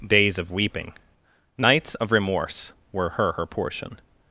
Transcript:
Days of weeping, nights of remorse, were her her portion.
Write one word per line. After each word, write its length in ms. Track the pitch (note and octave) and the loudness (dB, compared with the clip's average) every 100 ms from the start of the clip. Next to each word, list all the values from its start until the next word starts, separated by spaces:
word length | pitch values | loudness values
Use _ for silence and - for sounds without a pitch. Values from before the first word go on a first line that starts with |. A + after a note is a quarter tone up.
Days 340 | G2+ G#2 G2+ F2+ | 4 4 4 0
of 100 | F2 | -4
weeping, 440 | F2+ G#2 - D#2+ - _ _ _ _ _ - | -2 -2 -4 -12 -20 _ _ _ _ _ 0
nights 340 | A2 D3 - | 4 4 0
of 180 | - G#2+ | -4 2
remorse, 600 | A2 G2 F#2 - - - _ _ | 2 2 0 -2 -6 -10 _ _
were 180 | G2 F2 | -2 -2
her 240 | - G2 | 0 0
her 120 | E2 | 0
portion. 540 | E2+ - - - - - _ _ _ | -6 -4 -4 -6 -12 -16 _ _ _